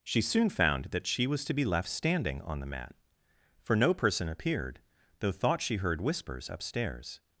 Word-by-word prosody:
She -, -, +2 dB
soon 225 Hz, -1 st, +4 dB
found 75 Hz, -, +3 dB
that -, -, -4 dB
she 125 Hz, -, +2 dB
was 145 Hz, +1 st, -1 dB
to -, -, -1 dB
be 145 Hz, -, +2 dB
left 90 Hz, -7 st, 0 dB
standing 145 Hz, -, 0 dB
on 80 Hz, -4 st, -6 dB
the 70 Hz, -, -8 dB
mat; 65 Hz, -3 st, -9 dB, 0.7 s
for 115 Hz, -, +2 dB
no 125 Hz, +12 st, +6 dB
person 105 Hz, -, +1 dB
appeared, 80 Hz, -1 st, -3 dB, 0.4 s
though 100 Hz, -, 0 dB
thought 100 Hz, -, +1 dB
she 115 Hz, -, 0 dB
heard 90 Hz, -5 st, -1 dB
whispers 65 Hz, -1 st, -3 dB
upstairs. -, -, -5 dB
95 Hz, 185 wpm, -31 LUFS, -, 0.7 s, no